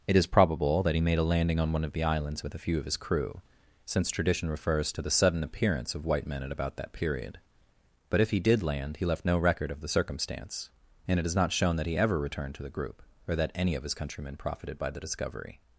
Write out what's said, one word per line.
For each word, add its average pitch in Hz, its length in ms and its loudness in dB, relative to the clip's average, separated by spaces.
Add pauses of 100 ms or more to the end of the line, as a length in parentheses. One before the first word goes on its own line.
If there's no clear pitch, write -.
It 95 80 4
is 90 100 8
probable 80 580 4
that 80 120 2
he 82 60 2
made 82 180 2
a 82 40 2
landing 85 360 2
on 80 120 0
one 80 120 0
of 73 100 -6
the 80 100 -2
islands 76 420 -2
with 73 120 -8
a 78 100 -10
few 82 140 0
of 67 60 -4
his 76 120 -6
crew, 60 440 -2 (440)
since - 260 0
tradition 87 380 0
refers 76 440 0
to 78 100 -6
the 73 80 -4
sudden 85 320 4
appearance 73 520 -2
of 76 120 -6
white 76 220 0
men 69 160 -4
at 67 80 -6
about 69 260 -4
that - 160 -10
period; 67 460 -4 (720)
but 90 120 4
if 110 100 2
he 101 80 2
did 107 240 4
land 73 340 -2
he 90 100 -2
left 82 180 -2
no 87 140 4
record 82 320 2
of 76 100 -8
the 76 80 -8
circumstance, - 800 -4 (380)
and 90 120 4
it 82 60 0
is 85 100 -2
not 90 180 2
shown 85 240 2
that 78 100 0
he 82 100 0
ever 98 220 2
returned 71 340 -4
to - 100 -10
the 71 60 -8
group, - 320 -8 (260)
or 85 80 0
that 80 200 0
any 90 180 2
of 67 100 -4
his 73 120 -6
countrymen 71 420 -8
profited 69 420 -6
by 71 140 -4
the 71 80 -10
discovery. - 600 -8 (180)